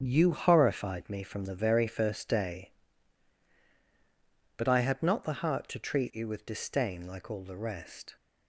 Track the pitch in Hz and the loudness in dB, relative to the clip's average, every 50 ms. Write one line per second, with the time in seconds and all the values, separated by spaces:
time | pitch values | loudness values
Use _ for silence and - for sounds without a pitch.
0 | 135 127 123 151 175 180 147 - - - 175 165 139 110 98 - - 98 92 90 | -2 2 4 6 4 4 4 2 6 6 8 8 8 6 4 0 -4 -4 -4 -6
1 | - - 101 98 98 - - 101 98 95 95 92 107 110 113 117 117 110 - - | -6 -6 -6 -6 -6 -6 -6 -6 -4 -4 -4 0 2 4 4 4 2 0 0 0
2 | 110 107 107 - - - 123 107 98 90 87 80 - - _ _ _ _ _ _ | 0 0 0 -4 -2 0 0 0 0 -2 -6 -10 -14 -18 _ _ _ _ _ _
3 | _ _ _ _ _ _ _ _ _ _ _ _ _ _ _ _ _ _ _ _ | _ _ _ _ _ _ _ _ _ _ _ _ _ _ _ _ _ _ _ _
4 | _ _ _ _ _ _ _ _ _ _ _ - 117 127 127 123 123 131 135 - | _ _ _ _ _ _ _ _ _ _ _ -2 2 2 4 4 2 0 0 0
5 | - 165 208 - - - 143 - - 160 139 131 - - - 113 - - - 143 | 0 0 0 0 -2 -6 -6 -2 -2 -2 -2 -2 -4 -8 -12 -10 -8 -2 -2 -2
6 | 127 120 - 113 113 110 107 104 _ - 107 - - - - 139 123 101 90 87 | -2 -2 -4 -6 -6 -4 -6 -6 _ -10 -8 -8 -8 -4 -2 -2 0 0 -4 -8
7 | 87 90 92 92 - - 113 98 92 92 92 95 110 113 101 85 80 - - - | -10 -10 -10 -10 -8 -8 -8 -8 -8 -10 -10 -6 -6 -6 -6 -8 -10 -14 -18 -18
8 | - - - _ _ _ _ _ _ | -18 -20 -20 _ _ _ _ _ _